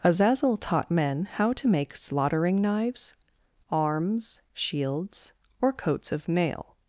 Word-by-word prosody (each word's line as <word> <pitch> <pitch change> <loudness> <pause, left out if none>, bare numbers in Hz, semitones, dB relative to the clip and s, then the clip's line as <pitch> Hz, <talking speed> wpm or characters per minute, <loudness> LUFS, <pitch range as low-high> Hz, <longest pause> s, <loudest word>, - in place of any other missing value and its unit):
Azazel 220 - +5
taught 165 -5 -1
men 155 -1 +1
how 210 +3 +1
to 260 0 0
make 145 - +2
slaughtering 160 +7 +1
knives, 230 +4 -1 0.5
arms, 160 +9 0
shields, 150 +4 -3 0.3
or 260 +1 +4
coats 155 - -3
of 150 +1 -4
mail. 170 -3 -1
175 Hz, 120 wpm, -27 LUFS, 150-220 Hz, 0.5 s, Azazel